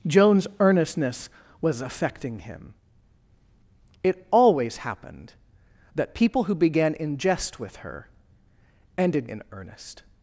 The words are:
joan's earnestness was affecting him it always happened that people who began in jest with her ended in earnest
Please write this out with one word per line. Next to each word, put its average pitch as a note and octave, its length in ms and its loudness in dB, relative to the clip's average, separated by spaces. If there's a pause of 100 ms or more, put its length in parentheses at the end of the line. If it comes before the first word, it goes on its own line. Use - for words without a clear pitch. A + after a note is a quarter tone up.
joan's G3 420 6 (120)
earnestness E3 680 0 (320)
was D3 200 -2
affecting B2+ 580 -6
him - 340 -16 (1300)
it - 280 -2
always F3+ 460 4
happened - 560 -12 (640)
that - 200 -4
people A#3 300 2
who F#3+ 100 -2
began D#3+ 380 2
in D3+ 240 -6
jest - 420 -4
with G#2 180 -12
her - 320 -16 (880)
ended D#3 300 0
in G#2+ 160 -12 (100)
earnest - 520 -18 (180)